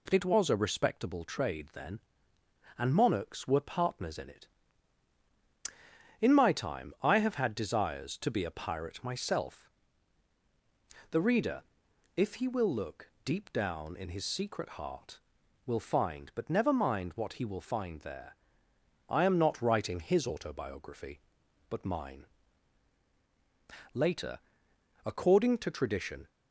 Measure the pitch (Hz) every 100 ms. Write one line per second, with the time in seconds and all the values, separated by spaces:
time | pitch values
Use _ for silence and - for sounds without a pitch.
0 | - 185 185 220 160 107 101 - 139 -
1 | 95 90 85 - 127 80 73 - 147 208
2 | _ _ _ _ _ _ - - 123 156
3 | 233 110 - - - 139 - - 175 -
4 | 85 78 67 - - _ _ _ _ _
5 | _ _ _ _ _ _ - - - -
6 | - _ 233 285 233 151 92 67 67 -
7 | 139 208 214 - 127 107 107 117 90 69
8 | 69 - 143 107 85 - - 80 82 -
9 | 120 127 - 170 64 - _ _ _ _
10 | _ _ _ _ _ _ _ _ _ -
11 | - 160 202 240 117 71 _ _ _ _
12 | _ - 208 - 254 247 214 117 82 -
13 | - _ - 185 - 127 98 80 78 90
14 | 92 92 - - 202 - - - 71 67
15 | - - _ _ _ _ - 113 - 147
16 | 98 73 71 - - 175 240 262 170 101
17 | 90 98 107 - 117 92 - 113 92 78
18 | 76 67 - - _ _ _ _ _ _
19 | - 135 190 180 156 - 117 110 104 90
20 | - 180 - 76 80 69 69 69 - 71
21 | 69 71 _ _ _ _ _ 95 101 85
22 | 69 67 - _ _ _ _ _ _ _
23 | _ _ _ _ _ _ - - - 120
24 | 165 175 62 64 _ _ _ _ _ _
25 | 107 - 185 196 240 240 180 - 117 98
26 | - 69 - _ _